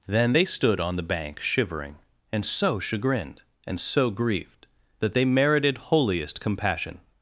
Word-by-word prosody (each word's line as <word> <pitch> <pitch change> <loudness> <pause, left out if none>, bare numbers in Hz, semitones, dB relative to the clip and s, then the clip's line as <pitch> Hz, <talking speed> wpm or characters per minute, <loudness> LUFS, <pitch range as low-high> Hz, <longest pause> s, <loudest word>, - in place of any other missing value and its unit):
Then 120 +4 +3
they 170 +7 +6
stood 105 - +1
on 90 +1 -2
the 90 - -3
bank 80 -4 -5
shivering, 75 -2 -2 0.3
and 105 -2 -2
so 195 - +2
chagrined 110 - -3 0.2
and - - -5
so 130 -4 +3
grieved, 100 - -4 0.3
that 110 - -1
they 130 0 +3
merited 140 +1 +4
holiest 125 - 0
compassion. 100 -5 -3
110 Hz, 150 wpm, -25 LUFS, 90-130 Hz, 0.3 s, they